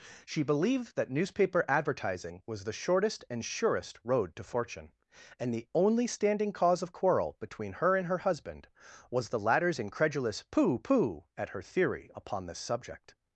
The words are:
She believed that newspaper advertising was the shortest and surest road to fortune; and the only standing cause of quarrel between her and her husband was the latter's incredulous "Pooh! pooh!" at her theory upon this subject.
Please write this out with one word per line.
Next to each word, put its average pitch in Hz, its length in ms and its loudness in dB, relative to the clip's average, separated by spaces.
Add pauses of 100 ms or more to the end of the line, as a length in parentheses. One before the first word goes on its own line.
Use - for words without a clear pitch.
(240)
She - 160 -2
believed 190 540 0
that 127 160 -2
newspaper 180 560 2
advertising 101 800 -2
was 107 160 -8
the 107 100 -4
shortest 190 560 0
and 117 160 -4
surest - 580 -2
road 113 320 0
to 113 80 -10
fortune; 87 500 -6 (460)
and 123 140 -2
the 117 220 -6
only 220 320 4
standing 208 440 0
cause 175 300 2
of 175 100 -6
quarrel 110 480 2
between 101 340 -8
her 185 220 2
and 190 120 -2
her 180 100 -2
husband 143 500 -4 (440)
was 120 180 0
the 117 100 -2
latter's 143 380 2
incredulous 127 720 -2
"Pooh! 185 300 4
pooh!" 139 460 2 (120)
at 104 120 -4
her 101 120 -8
theory 120 540 -2
upon 95 320 -6
this 85 100 -10
subject. - 560 -8 (220)